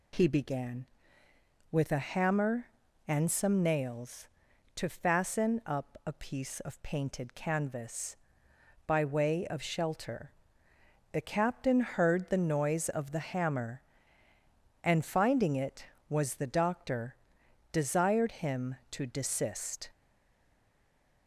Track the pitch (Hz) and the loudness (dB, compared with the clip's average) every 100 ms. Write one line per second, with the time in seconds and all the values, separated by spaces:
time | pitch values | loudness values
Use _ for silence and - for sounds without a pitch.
0 | _ - 175 147 - 131 123 123 131 _ | _ 2 4 4 -2 -6 -4 -8 -12 _
1 | _ _ _ _ _ _ _ 160 151 143 | _ _ _ _ _ _ _ 0 2 0
2 | - 185 185 202 208 233 - _ _ _ | -2 0 2 4 2 -2 -6 _ _ _
3 | - 147 165 - 196 196 170 151 127 120 | -2 2 2 2 2 4 4 2 -2 -6
4 | 120 - - _ _ _ _ - 170 - | -12 -16 -20 _ _ _ _ -6 -6 -2
5 | 170 170 190 - 220 233 - 143 - - | 2 2 2 0 0 0 -2 -4 -4 -10
6 | - - - 135 135 - 135 - - 151 | -10 -10 -8 -6 -6 -8 -10 -10 -6 -4
7 | 139 - 123 - - 156 143 123 113 - | -4 -6 -12 -8 -2 -2 -2 -6 -8 -8
8 | - - _ _ _ _ - - - 156 | -10 -12 _ _ _ _ -20 -14 0 2
9 | 147 151 147 165 - 156 - - 160 156 | 2 2 2 2 0 -2 -2 -2 -2 -2
10 | - 117 147 _ _ _ _ _ - _ | -8 -10 -12 _ _ _ _ _ -20 _
11 | _ 156 - 208 220 - 262 254 233 - | _ -6 -2 0 0 2 4 4 2 2
12 | 170 180 185 190 170 147 147 160 - - | 4 4 2 0 2 2 2 0 -2 -4
13 | 139 156 - 185 165 135 117 127 _ _ | -4 -6 -4 -2 0 0 -4 -10 _ _
14 | _ _ _ _ _ _ _ _ 170 165 | _ _ _ _ _ _ _ _ 2 2
15 | - 185 214 277 180 139 135 - - _ | 4 2 4 4 4 2 -2 -6 -20 _
16 | _ 151 139 - 139 170 170 180 - 123 | _ 0 0 -2 -2 2 0 -2 -4 -4
17 | 117 - _ _ _ _ _ 160 139 185 | -4 -12 _ _ _ _ _ -2 0 2
18 | 185 220 226 - 151 131 127 131 _ - | 4 2 0 -2 -4 -2 -4 -8 _ -8
19 | 135 139 127 - 120 95 - - - _ | -6 -4 -2 -2 -2 -4 -8 -10 -12 _
20 | _ _ _ _ _ _ _ _ _ _ | _ _ _ _ _ _ _ _ _ _
21 | _ _ | _ _